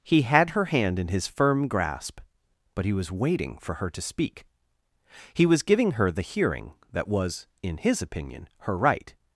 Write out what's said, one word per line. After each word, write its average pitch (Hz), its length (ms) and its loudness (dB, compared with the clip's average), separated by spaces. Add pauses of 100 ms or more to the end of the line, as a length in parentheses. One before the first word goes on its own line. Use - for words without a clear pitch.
He 156 200 4
had 151 280 4
her 202 140 0
hand 101 340 0
in 90 100 -2
his 92 180 -2
firm 139 400 2
grasp, 82 520 -4 (560)
but 92 100 -2
he 101 80 0
was 92 180 -4
waiting 95 460 -2
for - 180 -8
her 92 140 -6
to 87 120 -10
speak. - 440 -6 (880)
He 170 120 6
was 165 180 4
giving 214 280 4
her 107 200 2
the 85 100 -4
hearing 78 520 -4 (180)
that 85 160 -4
was, 92 400 -2 (140)
in 85 160 -4
his 240 240 0
opinion, 71 480 -10 (100)
her 95 180 -4
right. 120 360 0 (220)